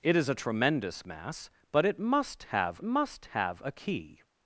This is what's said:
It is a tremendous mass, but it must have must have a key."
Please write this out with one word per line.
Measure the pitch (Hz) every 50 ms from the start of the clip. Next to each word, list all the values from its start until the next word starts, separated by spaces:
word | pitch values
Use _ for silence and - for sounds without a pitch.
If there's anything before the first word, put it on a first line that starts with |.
| -
It | 156 170
is | 175 143 131
a | 135
tremendous | - - 123 110 110 120 143 160 135 101 90 - - -
mass, | 92 82 78 82 - 165 - - - _ _ _ _
but | - 147 156
it | 202 196 -
must | 202 233 262 294 269 - - - -
have | - - 101 92 85 85 -
must | - 220 247 285 294 - - - -
have | - - 110 98 90 90 90 -
a | 135
key." | - - - 208 185 107 80 76 - _ _ _ _ _ _